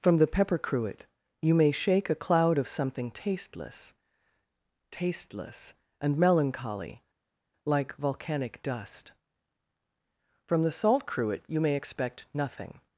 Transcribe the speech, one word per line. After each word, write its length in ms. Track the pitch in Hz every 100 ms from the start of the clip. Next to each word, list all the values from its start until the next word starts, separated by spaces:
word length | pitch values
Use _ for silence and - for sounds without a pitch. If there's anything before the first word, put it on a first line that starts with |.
From 160 | 180 170
the 80 |
pepper 320 | 156 - 196 165
cruet 480 | - 127 110 - - _ _ _
you 100 | 156
may 180 | 165 151
shake 380 | 143 - 190 -
a 60 |
cloud 420 | - - 170 165 151
of 100 | 123
something 440 | - 135 131 120
tasteless 840 | - 208 185 - - 64 - - _ _ _ _ _ _ _ _ _ _
tasteless 880 | - 180 170 - 101 - - - _ _ _
and 160 | 143 147
melancholy, 880 | 180 170 139 127 123 104 85 - _ _ _ _ _ _
like 320 | - 143 139 -
volcanic 640 | 143 135 - 147 123 -
dust. 500 | - 120 98 - - _ _ _ _ _ _ _ _ _ _ _ _ _ _
From 160 | 165
the 100 | 160
salt 340 | - 214 269 -
cruet 360 | - 110 92 -
you 140 | 156
may 160 | 156
expect 520 | 143 - - 123 - -
nothing. 460 | 143 139 - 90 - _